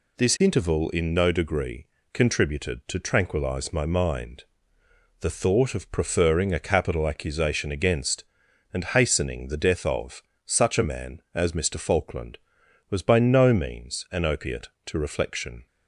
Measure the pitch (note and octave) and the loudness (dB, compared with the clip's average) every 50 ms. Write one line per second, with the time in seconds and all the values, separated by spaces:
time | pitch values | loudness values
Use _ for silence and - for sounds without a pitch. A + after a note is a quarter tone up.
0 | _ _ _ - B2 A#2+ - - F#3+ G3 - - E2 E2+ D#2+ D#2 D#2+ - - E2+ | _ _ _ 0 2 2 4 4 4 4 4 2 2 2 2 2 0 0 0 -2
1 | E2+ E2 E2 F2+ F2 F2+ E2+ F2+ E2+ D2 D#2 D2 C2+ B1+ A#1 B1+ - _ _ _ | 0 0 2 4 4 4 4 2 0 0 -2 -4 -4 -4 -8 -12 -16 _ _ _
2 | _ _ - - B2+ A#2 - - G2+ D2 D2+ C#2+ - - A#1+ A#1+ _ - - F2+ | _ _ 0 2 2 2 4 2 0 0 0 -6 -6 -8 -8 -8 _ -6 -6 -6
3 | - - - A2+ F2+ - - D#2 C2+ C2 C2 C2+ - - - D#2+ D2 D#2 F2 F2+ | -4 0 0 0 0 0 -2 -2 -2 -2 -2 -4 -6 -4 -4 -2 -2 0 0 0
4 | F2+ F2 C#2 B1 A#1+ A#1 B1 - - _ _ _ _ _ _ _ _ _ _ _ | 0 0 -2 -4 -8 -10 -14 -20 -20 _ _ _ _ _ _ _ _ _ _ _
5 | _ _ _ _ - F#2 - - - F#2+ F#2 A#2 C3+ C3 - - - _ - - | _ _ _ _ -6 -6 -6 0 0 2 4 4 2 0 -2 -8 -8 _ -4 -4
6 | F2 - - G2 F2 D#2+ D#2+ F2 G2 G2 F2+ D2 - - G#2 F#2 - - E2 D#2+ | -2 0 2 4 4 4 4 2 2 0 -2 -2 0 2 2 2 2 2 -2 0
7 | D#2 D#2 D2+ - - E2+ D2 D#2+ D#2 D2+ D2 - - D2 D2 C#2+ E2 F#2 F2 C#2+ | 0 -2 -4 -4 -8 -6 -2 -2 -2 0 -2 -4 -6 -6 -4 0 0 0 0 0
8 | B1+ - - - - _ _ _ _ _ _ _ _ _ - F#2 F2 - - C3 | -2 -4 -6 -6 -8 _ _ _ _ _ _ _ _ _ -6 -6 -6 2 2 2
9 | B2+ - - - D#2+ C2+ B1 B1 C2 C2 D2 D#2 F#2+ F#2 F2+ - - D#2+ C2 A#1 | 4 4 2 -2 -2 -4 -6 -8 -8 -8 -6 0 2 2 2 2 0 -2 -2 -2
10 | A1+ - - - _ _ _ _ _ - - - A#2+ A#2+ - - F2+ D#2 C2 B1 | -6 -10 -16 -20 _ _ _ _ _ -4 2 2 2 2 2 0 0 0 -2 -6
11 | B1+ B1 C2 E2+ _ _ _ D#2+ F2 F2 D#2+ E2+ D#2 - - - - - F2+ D#2 | -8 -10 -14 -16 _ _ _ -2 -2 0 0 -2 -4 -4 -6 -6 -2 0 0 0
12 | - - - B1 A#1 A#1+ A1+ - _ _ _ _ _ _ _ _ _ _ G#2 F#2+ | 0 -4 -10 -10 -10 -12 -16 -20 _ _ _ _ _ _ _ _ _ _ -6 -2
13 | - - A#2 A#2 A#2+ B2 B2+ C3 C3 B2+ A#2+ F#2 C#2 B1 A#1+ A1+ A#1 B1 - - | 2 4 4 6 6 6 6 6 6 6 6 4 0 -2 -6 -12 -12 -10 -10 -12
14 | - _ - F2+ E2+ D#2 D2 - - C#2+ A#1+ A1+ - - _ _ _ - - - | -10 _ -4 -2 0 0 0 -2 -4 -6 -6 -6 -10 -14 _ _ _ -6 -4 -4
15 | D2 - - - - - - - - - A#1 A#1 - _ _ _ _ | -4 -4 -4 -4 -4 -4 -4 -10 -10 -10 -12 -16 -18 _ _ _ _